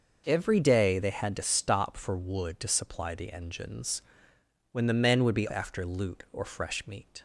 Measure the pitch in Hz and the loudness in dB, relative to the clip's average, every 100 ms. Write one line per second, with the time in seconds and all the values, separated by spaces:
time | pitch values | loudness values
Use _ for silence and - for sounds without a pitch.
0 | _ _ - 165 185 214 143 117 101 92 | _ _ 0 0 4 4 8 6 6 4
1 | 98 - 104 95 - - - 98 - - | 0 -2 -4 -4 0 0 2 0 0 -4
2 | - 92 90 95 85 - - - - - | -6 -4 -4 -4 -4 -6 -2 -2 -2 -8
3 | 85 85 90 87 85 - - 110 123 - | -6 -6 -10 -10 -10 -10 -10 -8 -6 -8
4 | _ _ _ _ _ _ _ 123 120 117 | _ _ _ _ _ _ _ -2 2 4
5 | 120 123 123 110 104 98 - - 87 90 | 4 6 4 2 -2 -4 -6 -6 -4 -4
6 | 95 - - - - - 82 - - 101 | -4 -6 -12 -8 -8 -6 -6 -6 -8 -14
7 | - - | -16 -20